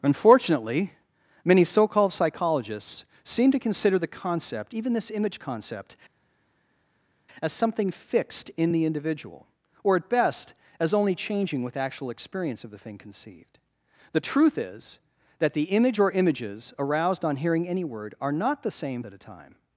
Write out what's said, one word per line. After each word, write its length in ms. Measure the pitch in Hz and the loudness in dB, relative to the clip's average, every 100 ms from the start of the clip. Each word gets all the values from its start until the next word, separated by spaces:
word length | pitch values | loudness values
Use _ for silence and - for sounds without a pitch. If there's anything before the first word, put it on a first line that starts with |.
Unfortunately 880 | 143 139 214 254 - 143 110 135 190 _ _ _ _ _ | 0 4 8 8 6 -2 0 -2 -4 _ _ _ _ _
many 200 | 170 185 | 6 6
so 240 | 170 - 214 | 6 4 4
called 260 | 208 196 | 4 0
psychologists 920 | - 165 - 170 151 104 104 - - - _ | 2 -2 0 0 0 -2 -10 -10 -14 -16 _
seem 280 | - - 262 | -6 2 4
to 80 | 262 | 4
consider 400 | 233 202 208 190 | 0 2 2 2
the 80 | 165 | -2
concept, 680 | - 185 170 - 113 104 | -6 -4 -4 -4 -8 -6
even 200 | 220 240 | -6 -2
this 180 | 233 - | -2 -2
image 280 | 214 208 - | -4 -4 -4
concept, 560 | - 117 - 107 - - - _ _ _ _ _ _ _ _ _ _ _ _ - | -8 -6 -6 -10 -12 -20 -20 _ _ _ _ _ _ _ _ _ _ _ _ -6
as 120 | 160 | -4
something 380 | - 226 226 196 | 0 0 0 -2
fixed 580 | - - 233 - - - | -4 -2 -2 0 -8 -8
in 220 | - 165 | 0 2
the 140 | 165 | 2
individual, 640 | 160 151 151 156 101 73 _ _ _ _ | 0 -2 -4 -6 -10 -18 _ _ _ _
or 120 | 202 | 2
at 140 | 185 - | 2 2
best 440 | 240 190 - - - _ _ | 2 2 0 -12 -16 _ _
as 160 | 165 | 0
only 180 | 208 208 | 2 2
changing 480 | 180 - 202 196 139 | 0 -2 -2 -2 -2
with 160 | 123 135 | -4 -4
actual 320 | 135 - 131 | -6 -6 -10
experience 540 | 117 - 190 170 110 | -8 -10 -6 -4 -6
of 80 | 113 | -12
the 60 | 101 | -14
thing 200 | 113 101 | -14 -14
conceived. 600 | 104 95 113 85 _ _ _ _ _ _ _ | -14 -14 -16 -18 _ _ _ _ _ _ _
The 60 | 160 | -4
truth 380 | - 269 311 - | 0 4 4 4
is 420 | 95 104 - - _ _ _ _ | -6 -8 -16 -16 _ _ _ _
that 160 | 151 | 0
the 120 | 151 | 0
image 340 | 160 202 254 208 | 0 2 2 4
or 120 | 196 | 2
images 640 | 185 185 127 110 104 - - | 4 0 0 -6 -10 -12 -8
aroused 440 | 139 151 175 185 | -2 0 0 -2
on 140 | 165 139 | -2 -2
hearing 300 | 165 165 175 | 0 0 0
any 160 | 185 | -4
word 320 | 165 110 104 - | -4 -8 -10 -6
are 120 | 139 | -4
not 320 | 147 226 294 | -2 -2 -2
the 80 | - | -6
same 320 | - 143 123 | -6 -6 -6
at 80 | 117 | -10
a 60 | 98 | -16
time. 380 | - 90 69 - _ | -18 -18 -20 -20 _